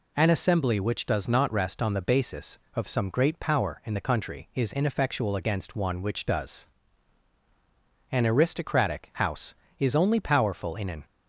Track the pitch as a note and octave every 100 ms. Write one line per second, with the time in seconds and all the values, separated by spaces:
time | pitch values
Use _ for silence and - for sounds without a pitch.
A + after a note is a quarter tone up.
0 | _ - E3 E3 - F3 C3 G#2+ G2 A#2
1 | - G#2+ G2+ B2 C#3 A2 F#2 - A2 G2+
2 | F2+ C3 B2+ D2 - - _ - G#2 -
3 | G2 B2 C#3 D#3+ - D3 F#2+ - - G#2
4 | - A#2+ - - - - A2+ C3+ C#3+ -
5 | C3+ - A2 G2 G2 G2 - A2 F#2+ F2+
6 | G2+ - - E2 C2+ - - _ _ _
7 | _ _ _ _ _ _ _ _ _ _
8 | _ B2+ A#2 A#2 E3+ - - C#3 G2 D2+
9 | - - F#2+ D2 - - _ _ C3+ C#3+
10 | G3 A3 - C#3+ A2 F#2 F2 F2+ F#2+ D#2
11 | - _